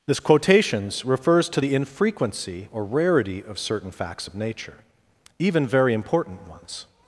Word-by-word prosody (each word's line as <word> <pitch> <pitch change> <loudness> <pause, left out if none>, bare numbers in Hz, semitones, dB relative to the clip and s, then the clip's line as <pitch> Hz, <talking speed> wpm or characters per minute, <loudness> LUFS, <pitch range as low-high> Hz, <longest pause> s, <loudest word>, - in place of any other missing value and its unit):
This 140 - +1
quotations 150 - +3
refers 160 +7 +3
to 155 - -1
the 140 -1 +1
infrequency 135 - -3
or 110 -2 -6
rarity 110 - +1
of 105 -3 -15
certain 100 -4 -4
facts 85 -1 -9
of - - -17
nature, 110 +2 -8 0.6
even 165 -4 +1
very 130 -2 +3
important 110 - -3
ones. 80 - -13
130 Hz, 145 wpm, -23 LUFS, 100-155 Hz, 0.6 s, quotations